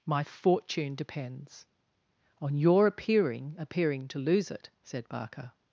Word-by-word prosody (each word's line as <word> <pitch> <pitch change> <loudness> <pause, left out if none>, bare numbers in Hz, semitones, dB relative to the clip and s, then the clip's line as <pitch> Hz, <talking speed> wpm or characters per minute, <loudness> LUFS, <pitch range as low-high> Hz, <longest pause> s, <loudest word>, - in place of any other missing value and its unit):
"My 145 -2 +1
fortune 165 -3 0
depends" 140 -1 -10 0.7
"On 145 -1 -2
your 175 +7 +7
appearing 155 - 0
appearing 155 -4 -2
to 135 +2 -8
lose 170 +7 +2
it," - - -12
said - - -10
Barker. - - -10
150 Hz, 125 wpm, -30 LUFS, 140-180 Hz, 0.7 s, your